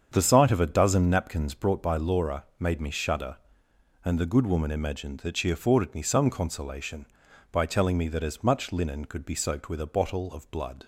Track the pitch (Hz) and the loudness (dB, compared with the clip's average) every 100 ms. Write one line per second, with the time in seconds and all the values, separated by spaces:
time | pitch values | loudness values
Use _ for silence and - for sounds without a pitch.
0 | _ 98 - 127 143 95 82 98 98 95 | _ 0 6 6 6 4 2 4 4 6
1 | 87 92 - 87 73 - 101 92 85 80 | 4 4 0 -4 -4 -2 -2 0 0 -2
2 | 80 90 80 69 - _ 85 78 76 - | 0 0 0 -6 -12 _ -4 -2 -4 -4
3 | - 76 65 - _ _ _ _ _ _ | -2 -2 -4 -12 _ _ _ _ _ _
4 | 90 85 85 120 113 87 76 76 76 69 | -2 0 2 2 4 0 0 -2 -4 -6
5 | 71 71 87 - 92 82 120 127 90 80 | -10 -8 -6 -4 -2 -2 2 2 2 -6
6 | - 131 139 - 85 - 69 67 - 78 | -2 0 0 0 -4 -4 -10 -10 -10 -12
7 | 69 _ _ - _ - 82 - 92 90 | -16 _ _ -20 _ -2 0 2 2 2
8 | 82 80 78 - 113 139 - 90 80 71 | 0 -2 -4 -2 0 0 -2 -4 -4 -4
9 | 71 78 71 78 - 73 - 78 76 98 | -10 -10 -8 -6 -4 -6 -6 -8 -2 -2
10 | 90 95 92 78 - 80 65 65 | -2 -4 -8 -12 -10 -8 -8 -10